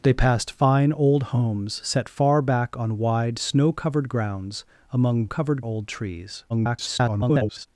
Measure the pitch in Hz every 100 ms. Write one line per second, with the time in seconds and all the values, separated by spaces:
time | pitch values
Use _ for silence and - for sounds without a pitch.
0 | 139 127 127 120 - - 135 135 143 151
1 | 139 143 131 123 117 104 101 - - -
2 | - - 143 151 135 123 120 123 113 107
3 | 113 113 117 117 - 139 151 156 160 147
4 | 131 123 107 98 95 98 - _ _ 127
5 | 123 120 107 - 147 143 117 110 104 -
6 | 104 85 95 - _ 117 113 120 - -
7 | 120 104 123 147 104 - -